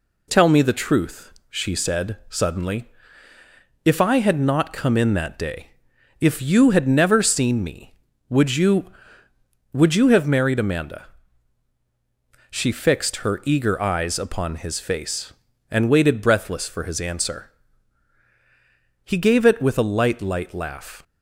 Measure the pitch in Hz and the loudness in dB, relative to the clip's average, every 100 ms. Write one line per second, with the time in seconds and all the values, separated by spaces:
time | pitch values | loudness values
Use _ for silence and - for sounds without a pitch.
0 | _ _ _ 190 170 147 131 120 - 135 | _ _ _ 4 6 6 4 0 0 0
1 | 80 - - - _ - - 87 - 87 | 0 -12 -20 -20 _ -10 -6 -4 -4 -4
2 | 95 104 - - 90 87 90 107 120 _ | -4 -10 -12 -4 -2 -2 -6 -6 -10 _
3 | _ - - - _ _ _ _ 160 151 | _ -20 -20 -20 _ _ _ _ -2 2
4 | 190 262 208 160 139 143 - - 135 113 | 2 2 2 2 0 0 -4 -4 0 2
5 | 117 98 80 - 78 - - _ _ _ | 2 0 -4 -8 -10 -10 -18 _ _ _
6 | _ _ 156 - 131 208 269 180 131 135 | _ _ 0 0 0 4 6 4 2 2
7 | 180 220 - - 123 120 87 67 - _ | 4 2 2 0 0 0 -4 -10 -20 _
8 | _ _ _ 127 143 131 190 196 - - | _ _ _ 2 2 2 0 0 -4 -20
9 | - - _ _ _ _ _ 127 165 170 | -20 -20 _ _ _ _ _ 0 2 4
10 | 262 220 143 135 131 123 104 87 76 - | 4 4 4 0 0 0 -2 -4 -8 -14
11 | - - _ _ _ _ _ _ _ _ | -20 -20 _ _ _ _ _ _ _ _
12 | _ _ _ _ _ - 131 - - 139 | _ _ _ _ _ -4 -4 0 0 0
13 | - - 110 101 143 147 117 98 101 87 | -2 -6 -6 -4 -2 0 0 -2 -2 -2
14 | 85 - 98 - 85 82 85 - - 82 | -4 -6 -6 -6 -6 -6 -8 -10 -6 -6
15 | 73 - - _ _ _ _ 110 117 151 | -6 -10 -12 _ _ _ _ -2 2 4
16 | 147 120 117 110 - 87 - - 82 82 | 4 2 2 2 0 -8 -8 -8 -8 -6
17 | 87 85 - 80 - _ _ _ _ _ | -6 -6 -8 -8 -16 _ _ _ _ _
18 | _ _ _ _ _ _ _ _ _ _ | _ _ _ _ _ _ _ _ _ _
19 | _ 190 214 240 233 226 131 123 107 104 | _ 0 2 4 4 2 0 0 -2 0
20 | 120 117 98 90 90 92 80 67 - - | 0 0 -4 -4 -6 -8 -10 -10 -18 -20
21 | _ _ | _ _